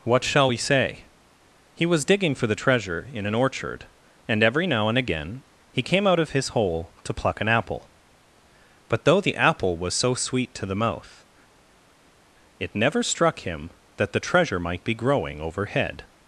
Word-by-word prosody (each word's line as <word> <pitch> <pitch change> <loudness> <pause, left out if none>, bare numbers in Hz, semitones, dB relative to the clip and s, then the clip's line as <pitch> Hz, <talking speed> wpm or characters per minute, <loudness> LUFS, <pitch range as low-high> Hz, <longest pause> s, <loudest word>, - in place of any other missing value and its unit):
What 125 +2 +3
shall 135 +1 +4
we 125 -2 +1
say? 115 - +1 0.7
He 165 - 0
was 165 -4 +2
digging 185 -7 +3
for 120 - -1
the 105 - 0
treasure 105 -6 0
in 105 -4 -7
an 105 - -2
orchard, 130 +3 -2 0.4
and 110 -2 +3
every 150 +10 +3
now 110 - +1
and 110 - 0
again 100 - -2 0.3
he 130 - -1
came 185 - +2
out 175 -3 +5
of 160 - -1
his 135 -2 -1
hole 80 0 -2
to - - -7
pluck - - -3
an 105 - -1
apple; 115 -5 0 1.0
but - - -2
though - - +6
the - - 0
apple 90 -2 +2
was 90 +1 -4
so 125 0 +2
sweet 125 0 -2
to - - -7
the 95 0 -5
mouth, 115 +1 -4 1.3
it - - -7
never 240 - +2
struck 165 -9 +1
him 85 -2 -9 0.3
that - - -1
the - - 0
treasure 165 - +2
might 85 0 -6
be 115 - -2
growing 115 - -1
overhead. 80 0 -4
115 Hz, 180 wpm, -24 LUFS, 95-140 Hz, 1.3 s, though